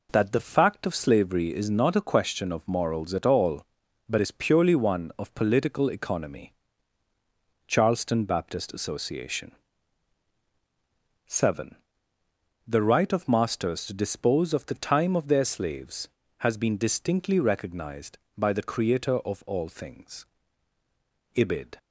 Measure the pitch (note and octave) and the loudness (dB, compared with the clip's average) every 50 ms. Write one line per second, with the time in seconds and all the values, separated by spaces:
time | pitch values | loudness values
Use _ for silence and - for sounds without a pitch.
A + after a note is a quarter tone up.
0 | _ _ - G#2+ G2+ G2 A2 A#2 - - - D#3 E3 G#3 - _ - F#3 - - | _ _ 2 2 2 2 0 -4 -4 2 4 4 4 4 2 _ -6 -4 -4 0
1 | - C#3 A#2 G#2+ G2 F2+ F#2 F2 E2+ E2 C2+ F2 G#2 G#2 G#2 G#2+ B2 E3 F3+ G#3 | 2 4 4 4 4 2 0 -2 -2 -2 -2 -4 -2 0 2 2 2 2 2 0
2 | - - - A2+ G2 - - - G2+ F#2 E2+ D#2+ - - F#2 F2+ F2 D#2+ D#2+ D#2+ | -2 2 2 2 2 0 -6 -6 -4 -4 -4 -6 -4 -4 -2 0 0 0 -2 -4
3 | D#2+ D2+ F#2 F#2+ - B2 C#3 B2 F#2+ E2+ D2 C2+ - _ _ _ _ _ _ _ | -4 -4 -6 0 2 4 4 4 4 2 0 -4 -10 _ _ _ _ _ _ _
4 | _ - A2 A2 G2+ - - _ - - D#3 E3 F3 F3+ F3 C#3+ A2 G#2 F#2 F2+ | _ -2 0 0 0 0 -4 _ 0 4 4 6 6 4 4 4 2 2 0 0
5 | E2+ D#2 - - G2 - _ - A2+ G#2+ A#2 C3+ C#3+ D3+ - C#3+ C#3 B2+ - G#2 | -4 -8 -8 -10 -10 -10 _ -2 0 2 2 2 2 0 -2 0 -2 -2 -2 -6
6 | - - G2 E2+ D#2 D2 C#2 - - - _ _ _ _ _ _ _ _ _ _ | -4 -4 -4 -4 -4 -8 -12 -14 -16 -18 _ _ _ _ _ _ _ _ _ _
7 | _ _ _ _ _ _ _ _ _ _ _ _ _ - - - A2 A2+ A#2 - | _ _ _ _ _ _ _ _ _ _ _ _ _ -2 2 4 4 4 4 0
8 | - - A#2+ A#2 G#2+ F#2+ F2+ E2+ D#2 _ - F2 - - - - - - D2+ C#2+ | -2 -2 0 -2 0 0 -2 -2 -2 _ -10 -10 -10 -10 -8 -8 -6 -6 -6 -8
9 | - - D2+ C2 B1 - - - - - _ _ _ _ _ _ _ _ _ _ | -8 -8 -8 -10 -8 -8 -10 -10 -10 -12 _ _ _ _ _ _ _ _ _ _
10 | _ _ _ _ _ _ _ _ _ _ _ _ _ _ _ _ _ _ _ _ | _ _ _ _ _ _ _ _ _ _ _ _ _ _ _ _ _ _ _ _
11 | _ _ _ _ _ _ - - - G#2+ F2 D2+ C2+ - - _ _ _ _ _ | _ _ _ _ _ _ -2 0 0 0 0 -2 -10 -14 -16 _ _ _ _ _
12 | _ _ _ _ _ _ _ _ _ _ _ _ _ - A2+ A2 G#2 G#2+ A#2 D3 | _ _ _ _ _ _ _ _ _ _ _ _ _ -2 0 2 4 4 4 4
13 | F#3+ - - F3 - - A#2+ A2+ A#2 A2 - - - F2+ E2 - - - G2 G2 | 2 0 -2 -4 0 2 2 2 2 0 -2 -4 -4 -4 -4 -4 -8 -10 -4 -4
14 | G#2 - - - - A#2+ C3 D3+ F3+ D#3+ D#3 C#3 - - C3+ - - - C#3+ D3 | -2 -2 -2 0 2 2 4 4 2 0 -2 -4 -2 -6 -8 -8 0 0 2 2
15 | E3+ F#3 F#3 F3 D3 C#3+ D3 C3+ C3+ - - - G2 E2 C#2+ C2+ C2 - - - | 2 2 0 -2 0 2 2 2 2 0 -2 -2 -4 -4 -4 -6 -10 -12 -12 -12
16 | - _ _ _ _ _ _ _ - A#2+ A2 G#2 A2+ A2+ G#2+ G2 A2+ A2 - - | -12 _ _ _ _ _ _ _ 0 0 0 2 0 -2 0 0 0 -2 -2 -2
17 | _ - F3 F#3+ - - G3 F#3 C#3 A2 G2+ - - F#2 F2 F2 D#2+ D2 C#2+ C#2+ | _ -2 -2 -2 0 0 0 2 4 2 0 0 -4 -10 -8 -8 -8 -8 -10 -12
18 | C#2+ - - _ _ _ _ - G#2+ G#2 G2+ G#2 - - - A#2+ A2+ A2+ B2 C3 | -14 -16 -20 _ _ _ _ 0 0 2 2 0 -2 -4 -4 0 2 2 2 0
19 | - C3+ B2+ A#2+ - G#2 G2+ - - - G2 F2+ E2 E2 - - - C#2 B1 - | 0 -2 -2 -2 -2 -6 -8 -8 -8 -6 -4 -4 -4 -6 -8 -12 -14 -14 -14 -18
20 | - _ - - - _ _ _ _ _ _ _ _ _ _ _ _ _ _ _ | -20 _ -18 -18 -18 _ _ _ _ _ _ _ _ _ _ _ _ _ _ _
21 | _ _ _ _ _ _ _ - A#2 E2+ F2 D2 B1+ - - - _ _ | _ _ _ _ _ _ _ 0 0 2 0 -6 -6 -12 -20 -20 _ _